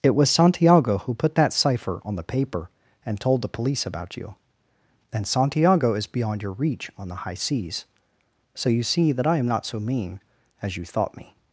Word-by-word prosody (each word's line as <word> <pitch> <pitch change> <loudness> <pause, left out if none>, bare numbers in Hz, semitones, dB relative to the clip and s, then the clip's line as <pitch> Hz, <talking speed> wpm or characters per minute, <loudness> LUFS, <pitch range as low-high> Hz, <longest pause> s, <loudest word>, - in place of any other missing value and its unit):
It 135 -2 +5
was 145 -2 +5
Santiago 170 - +6
who 125 - -5
put 155 +7 -1
that 155 -2 +4
cipher 120 -10 +1
on 105 0 -6
the 85 - -7
paper 130 -7 -4 0.4
and 105 -2 -5
told 130 +1 +1
the - - -4
police 130 +3 -2
about - - -9
you. - - -11 0.8
And 105 -2 -4
Santiago 140 - +3
is 105 0 -3
beyond 105 -4 -4
your 100 -2 -6
reach 140 +4 -4
on 95 -2 -11
the 90 - -10
high 90 -1 -8
seas. 105 - -3 0.7
So 130 - -1
you 120 0 +2
see 160 +6 +3
that 130 +1 -1
I 165 +1 +3
am 125 -5 -1
not 115 -2 -1
so 115 - -5
mean, 105 -5 -5 0.4
as 100 -3 -5
you 85 - -8
thought 85 - -3
me." - - -19
120 Hz, 205 wpm, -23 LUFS, 100-145 Hz, 0.8 s, Santiago